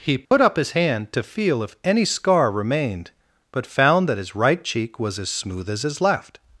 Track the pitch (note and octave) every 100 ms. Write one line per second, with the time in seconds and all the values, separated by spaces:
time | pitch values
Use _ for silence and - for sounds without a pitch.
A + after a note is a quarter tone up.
0 | - C3+ _ C4+ A#3 E3+ C#3+ E3 E3+ A2+
1 | G#2+ B2 A2 - G3+ B2 G#2 _ F3+ A3
2 | G#3 - - F3+ A#2+ G2+ G#2 D3 C3+ F2+
3 | E2 _ _ _ _ C3 A#2+ - C#3 F3
4 | F3+ G2+ F#2+ G2+ A#2+ E3+ - A#2+ A2+ -
5 | G#2+ G2 F#2+ - G2 F#2 F#2 G#2 D3 D3
6 | F#3+ F3+ - - _ _